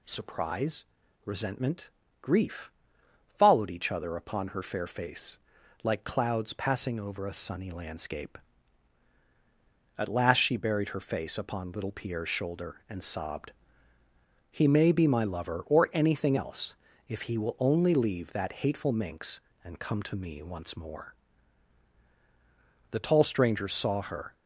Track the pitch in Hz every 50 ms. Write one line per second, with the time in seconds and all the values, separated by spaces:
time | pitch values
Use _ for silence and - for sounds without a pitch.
0 | _ - - - - - - - 82 82 85 95 131 160 156 - - _ _ _
1 | _ _ _ _ _ 104 101 98 110 95 101 - 127 131 170 - - - _ _
2 | _ _ _ _ - - 156 226 202 - - - - - _ _ _ _ _ _
3 | _ _ _ _ _ _ _ - 104 208 175 117 104 87 87 87 - - 101 90
4 | 90 85 82 85 _ - - 101 95 95 - 95 92 - - 92 87 - - -
5 | 87 - - - - - - - _ _ _ _ _ - _ _ - 117 110 104
6 | _ - - 135 120 120 117 113 110 - - - - - 131 123 - 131 117 110
7 | 101 101 98 101 95 98 - - - - 95 90 95 92 85 87 85 80 80 80
8 | - - 80 73 73 - _ - _ _ _ _ _ _ _ _ _ _ _ _
9 | _ _ _ _ _ _ _ _ _ _ _ _ _ _ _ _ _ _ _ -
10 | 107 - 104 123 123 123 127 - - - 127 101 - 110 107 104 101 - - 98
11 | - - - 85 82 80 - - 101 - - 95 90 90 90 104 98 98 - -
12 | - 98 87 82 82 - - - 98 85 87 85 87 82 76 - _ - 92 95
13 | - - - 92 80 76 73 73 - - - _ _ _ _ _ _ _ _ _
14 | _ _ _ _ _ _ _ _ _ _ _ - 160 143 143 151 160 170 165 170
15 | 165 147 127 117 110 101 92 87 85 90 82 87 - - 147 160 165 - - 170
16 | 151 160 156 - - 143 135 131 - - - - - - - _ _ _ _ _
17 | _ - 113 - - - 117 110 104 117 - - 123 131 151 170 175 180 170 139
18 | 117 107 92 87 85 - - 101 95 92 - - - 143 147 - - 143 117 110
19 | 104 82 76 - - - - - _ _ _ _ _ 87 85 - - - 113 104
20 | 101 - - 98 92 85 76 73 76 85 87 82 82 - - - 82 80 76 -
21 | - - _ _ _ _ _ _ _ _ _ _ _ _ _ _ _ _ _ _
22 | _ _ _ _ _ _ _ _ _ _ _ _ _ _ _ _ _ _ - 107
23 | - - 156 151 151 - - - 127 117 110 101 101 95 - - - 110 101 101
24 | 92 - 95 76 - - _ _ _